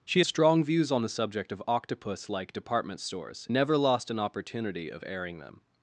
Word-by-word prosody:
She 180 Hz, -, +5 dB
strong 160 Hz, +1 st, +6 dB
views 160 Hz, -1 st, +2 dB
on 125 Hz, -3 st, +3 dB
the 110 Hz, -, -1 dB
subject 110 Hz, -2 st, -3 dB
of 105 Hz, +1 st, -8 dB
octopus 120 Hz, 0 st, -3 dB
like -, -, -5 dB
department -, -, -3 dB
stores, -, -, -8 dB
never 140 Hz, +4 st, +4 dB
lost 130 Hz, -5 st, +3 dB
an 115 Hz, -2 st, -2 dB
opportunity 105 Hz, -4 st, -5 dB
of -, -, -12 dB
airing 90 Hz, -3 st, -7 dB
them. 70 Hz, -, -18 dB
120 Hz, 185 wpm, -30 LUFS, 105-145 Hz, -, strong